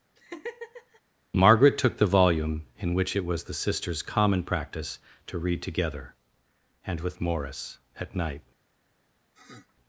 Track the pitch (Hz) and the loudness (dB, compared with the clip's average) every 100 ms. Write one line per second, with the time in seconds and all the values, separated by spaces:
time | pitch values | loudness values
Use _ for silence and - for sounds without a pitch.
0 | _ _ _ 339 466 480 466 480 _ _ | _ _ _ -12 -12 -12 -18 -18 _ _
1 | _ _ _ - 95 110 139 - 123 - | _ _ _ 6 8 8 6 4 -2 2
2 | 98 95 90 82 78 78 - - 87 87 | 4 6 6 4 0 -4 -8 -6 -2 0
3 | 92 101 87 85 - 78 - - - 78 | 0 -2 -2 -4 -6 -4 -4 -2 -4 -6
4 | - - 104 95 85 85 73 80 76 - | -2 0 2 2 0 -4 -4 -8 -10 -12
5 | _ - - 87 87 85 - 82 82 71 | _ -20 -10 -4 -2 -2 -2 -2 -2 -4
6 | 65 _ _ _ _ _ _ _ - 82 | -14 _ _ _ _ _ _ _ -6 -4
7 | 87 - 85 82 69 - - - _ - | -4 -4 -2 -2 -4 -10 -14 -16 _ -10
8 | 90 95 82 69 _ _ _ _ _ _ | -8 -4 -4 -6 _ _ _ _ _ _
9 | _ _ _ _ - - _ _ | _ _ _ _ -20 -20 _ _